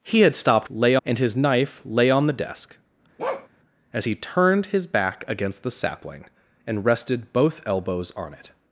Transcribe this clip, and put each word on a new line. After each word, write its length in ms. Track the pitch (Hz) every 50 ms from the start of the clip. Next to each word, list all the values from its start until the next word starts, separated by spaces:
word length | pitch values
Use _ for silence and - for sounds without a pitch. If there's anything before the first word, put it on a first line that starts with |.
| _
He 180 | - - 226
had 140 | 208 160 143
stopped 340 | - - 135 117 110 - -
lay, 260 | - 110 120 120 127 131 _
and 140 | - 123 117
his 160 | 131 117 104
knife 460 | 127 139 143 131 120 139 139 - - -
lay 260 | - 110 120 120 127
on 160 | 131 139 147
the 60 | 151 139
desk, 440 | 113 - - - - - - - _ _ _ _ _ _ _ _ - - - - - - _ _ _ _ _ _ _ _ _ -
as 120 | 113 101
he 100 | 117 107
turned 540 | - - - - 180 180 185 190 202 196 196
his 180 | - 196 175
back 380 | 165 - 107 95 92 92 - - -
against 340 | 110 101 101 98 95 -
the 80 | - 123
sapling 560 | - - - 85 - - - 73 71 71 - - _ _ _ _ _ _ _
and 180 | - 113 104 98
rested 480 | 120 117 - - - 127 120 110 _
both 340 | - 120 139 160 156 - -
elbows 460 | 113 98 95 87 95 92 90 90 -
on 220 | - 104 87 76 71
it. 180 | - - - _ _ _ _